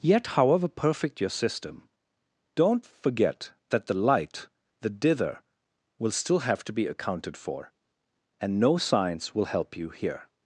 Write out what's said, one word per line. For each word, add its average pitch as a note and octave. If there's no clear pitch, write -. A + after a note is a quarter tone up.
Yet, G3
however D#3+
perfect D3+
your F#2
system, -
don't A3
forget -
that A#2
the -
light, F#2+
the A2+
"dither," G#2
will A2+
still F3
have B2+
to A2
be A2
accounted F2
for, C#2
and G2+
no C#3
science F#2
will G#2
help -
you E2
here. -